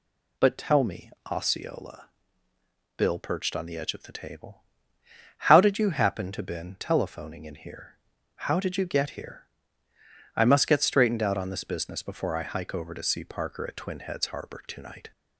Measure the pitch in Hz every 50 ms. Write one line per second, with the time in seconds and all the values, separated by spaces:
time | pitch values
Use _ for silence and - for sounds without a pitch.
0 | _ _ _ _ _ _ _ _ - 131 - - - - 147 143 131 101 85 -
1 | - - - _ _ - 87 87 - - - - - 87 - - - - - -
2 | - _ _ _ _ _ _ _ _ _ _ _ _ _ _ _ _ _ _ -
3 | 110 90 87 85 - - 87 78 - - - 82 82 85 85 80 78 - - -
4 | - - 76 - - 78 78 78 - 95 98 _ _ _ _ _ _ _ _ _
5 | _ _ - - - - _ _ - - 147 175 185 208 196 - 214 202 151 -
6 | 113 98 - - 98 92 95 - 95 90 87 82 85 92 95 _ - - 170 147
7 | 101 - - - 78 78 78 78 78 78 73 - - 80 - - - - _ _
8 | _ _ _ _ _ _ _ - - 139 151 185 190 185 180 - 190 180 - 139
9 | 139 - - - - - - - _ _ _ _ _ _ _ _ _ _ _ _
10 | _ - - - - _ _ - 113 120 139 143 - - 151 135 - - - 143
11 | 127 113 120 107 110 101 98 98 92 92 95 - - - 90 80 - - 90 -
12 | - - - - - 90 80 82 82 - - 98 92 - - 90 82 85 85 -
13 | - - - 85 87 _ - - 80 78 - - 82 - - - - - 82 73
14 | - - - - - - - 73 - - - - _ - - 71 69 58 - -
15 | - - _ _ _ _ _